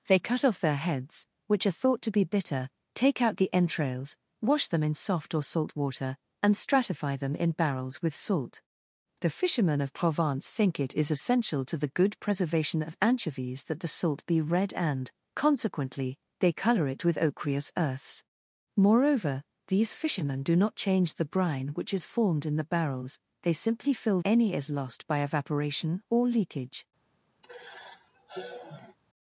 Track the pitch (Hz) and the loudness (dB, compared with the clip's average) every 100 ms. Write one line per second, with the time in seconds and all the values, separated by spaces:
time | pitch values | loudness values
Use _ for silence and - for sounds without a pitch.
0 | - 190 - 247 269 196 160 143 170 139 | 4 2 4 2 2 2 0 2 0 -2
1 | 135 - - _ _ 208 202 - 262 254 | -4 -14 -16 _ _ 2 2 2 0 0
2 | 220 202 185 202 - 135 127 _ _ - | 0 0 2 0 -2 -4 -4 _ _ 0
3 | 269 - 233 180 196 185 175 - 139 127 | 0 2 -2 2 2 4 2 2 -2 -2
4 | 143 - _ _ 214 294 - 160 151 151 | -8 -14 _ _ 0 0 2 0 0 -2
5 | - 175 - 156 147 165 156 - 139 - | -2 -2 -2 -4 -2 -2 -2 -2 -4 -2
6 | 135 131 _ _ 208 202 - 269 247 170 | -6 -6 _ _ 0 2 2 2 2 -2
7 | 143 135 135 143 165 160 156 131 131 - | -2 -2 -2 0 0 2 0 0 -4 -2
8 | 165 - - 180 123 - _ _ _ _ | -4 -2 -2 -2 -2 -12 _ _ _ _
9 | _ _ 165 - 359 - 180 143 143 - | _ _ -4 0 -2 2 2 2 -2 0
10 | 170 151 156 135 - - 208 - 135 - | 0 2 0 -2 -6 0 0 2 -2 0
11 | 147 151 - 247 - 143 131 151 143 - | 0 0 2 0 2 -2 -2 -2 -2 2
12 | 196 - - 196 170 165 156 156 156 - | 0 0 -4 0 0 0 0 -2 -4 0
13 | 214 247 - 135 127 131 - 147 - - | 0 2 -2 -4 -6 -6 -6 -4 -4 0
14 | 160 139 - 165 151 175 196 - 165 131 | 0 -2 0 0 2 0 0 -2 -2 -2
15 | 127 _ _ - 302 285 - - 131 - | -6 _ _ 0 2 2 0 -2 -4 -2
16 | 131 135 _ _ 180 - 214 240 143 131 | -6 -6 _ _ 0 2 2 2 2 2
17 | 170 165 156 - 147 139 - - 147 131 | 0 2 0 0 -2 -2 -2 -2 -2 -2
18 | - - _ _ _ _ _ - 196 226 | -10 -16 _ _ _ _ _ 2 6 6
19 | 285 277 151 135 - _ _ 190 220 - | 4 2 0 -4 -8 _ _ 0 0 -2
20 | 311 - 143 135 139 170 214 - - 190 | -4 -2 -2 -2 2 4 4 0 0 2
21 | 175 - 156 185 180 139 135 156 190 190 | 2 0 -2 0 0 0 -4 -4 -4 -4
22 | - - 214 156 151 151 156 175 156 131 | -2 0 2 2 0 -2 0 0 0 -2
23 | 127 - _ _ 175 160 226 226 285 254 | -6 -12 _ _ -2 0 0 -2 -2 0
24 | 220 185 180 233 226 156 139 143 131 - | 0 0 2 2 2 0 -2 -4 -4 -8
25 | - 147 143 147 - 147 147 143 156 180 | -2 -2 0 -2 -2 -2 -2 -2 -2 -4
26 | _ 233 247 233 190 139 127 - - _ | _ 0 2 0 0 -4 -8 -10 -14 _
27 | _ _ _ _ - 480 - - - - | _ _ _ _ -20 -20 -18 -20 -20 -20
28 | _ _ _ - - - - 156 - _ | _ _ _ -12 -12 -14 -16 -18 -20 _
29 | _ _ | _ _